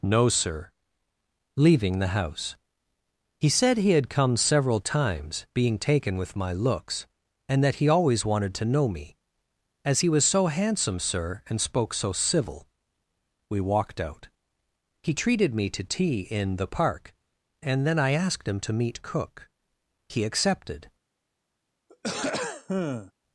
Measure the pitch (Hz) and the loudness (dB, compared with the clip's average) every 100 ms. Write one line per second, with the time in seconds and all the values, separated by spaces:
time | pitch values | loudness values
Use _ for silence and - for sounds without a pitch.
0 | 98 113 123 - 92 78 - _ _ _ | 2 4 4 2 -2 -6 -10 _ _ _
1 | _ _ _ _ _ - 160 151 101 92 | _ _ _ _ _ 4 6 6 2 0
2 | 95 104 80 - - - _ _ _ _ | 0 0 -2 -6 -10 -12 _ _ _ _
3 | _ _ _ _ 151 - 254 233 196 160 | _ _ _ _ 2 4 2 4 4 4
4 | 127 - 131 117 - 151 131 110 - 151 | 2 2 2 2 2 2 2 0 0 0
5 | 131 78 78 - - - 120 107 - 147 | 0 -2 -6 -10 -6 0 0 0 2 2
6 | 104 92 92 101 92 90 123 101 - - | 2 -4 -4 -4 -4 0 0 -2 -4 -10
7 | - _ _ _ - 135 139 - 147 165 | -10 _ _ _ -2 2 2 2 4 4
8 | 165 113 104 104 101 95 113 139 131 85 | 4 2 2 0 0 -2 0 2 0 -2
9 | 76 _ _ _ _ _ _ _ 143 135 | -10 _ _ _ _ _ _ _ -2 2
10 | 175 151 - 190 180 147 214 220 - 90 | 2 2 2 2 0 0 -2 -2 -2 -4
11 | - 92 85 98 - 110 - 123 113 - | -4 -4 -4 -8 -6 -4 -2 -2 -2 -4
12 | 101 92 - 170 98 71 - _ _ _ | -4 -2 0 0 -2 -10 -18 _ _ _
13 | _ _ _ _ _ 101 92 104 98 - | _ _ _ _ _ -4 0 0 -2 -6
14 | 80 80 - _ _ _ _ _ _ _ | -8 -8 -20 _ _ _ _ _ _ _
15 | - 143 233 233 180 110 98 - 92 - | -4 -2 0 2 2 0 -4 -4 -8 -2
16 | 185 113 90 107 98 92 95 - 160 82 | 0 0 -4 -2 -2 -2 -4 0 -2 -2
17 | - _ _ _ _ _ 143 131 143 160 | -16 _ _ _ _ _ -4 0 0 2
18 | 135 143 185 - - 101 - 110 117 - | 2 0 -2 -4 -4 -4 -2 -2 -2 -4
19 | - - - - - _ _ _ _ _ | -6 -6 -6 -12 -20 _ _ _ _ _
20 | _ - 110 - 196 185 - 80 - _ | _ -4 -2 0 -2 -2 -6 -14 -14 _
21 | _ _ _ _ _ _ _ _ _ _ | _ _ _ _ _ _ _ _ _ _
22 | - - 605 539 480 330 - 190 160 120 | -10 -6 -4 -4 -6 -10 -6 -4 -4 -6
23 | 95 _ _ | -10 _ _